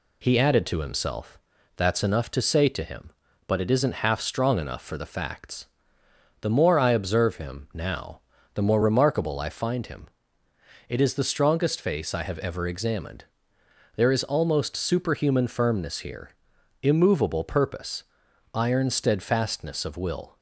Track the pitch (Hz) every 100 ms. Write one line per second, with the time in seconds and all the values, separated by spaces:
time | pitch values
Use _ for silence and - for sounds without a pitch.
0 | _ _ 123 120 143 127 87 85 71 -
1 | 73 57 - - _ _ _ - 90 -
2 | 101 107 120 - - 151 147 - 80 60
3 | - _ _ _ - 92 92 127 127 -
4 | 110 110 - - 131 104 71 62 - 76
5 | 73 - 73 - - - - _ _ _
6 | _ _ _ _ 107 117 170 165 127 117
7 | 92 110 117 - 80 71 67 80 87 80
8 | 50 - _ _ _ - 101 110 107 110
9 | 147 - 82 71 73 - 117 123 113 -
10 | - _ _ _ _ _ _ - _ 120
11 | 135 - 131 - 147 165 175 - - 76
12 | 80 87 80 85 92 85 87 90 113 107
13 | 69 53 - _ _ _ _ _ _ -
14 | 123 135 - 147 165 151 143 - - 175
15 | 175 151 147 131 123 - 120 107 80 -
16 | - 52 - _ _ _ _ _ 135 156
17 | 185 180 98 80 - 143 135 - - -
18 | _ _ _ _ _ 110 117 127 131 -
19 | 120 101 - 113 113 - 76 - - 87
20 | 90 73 - _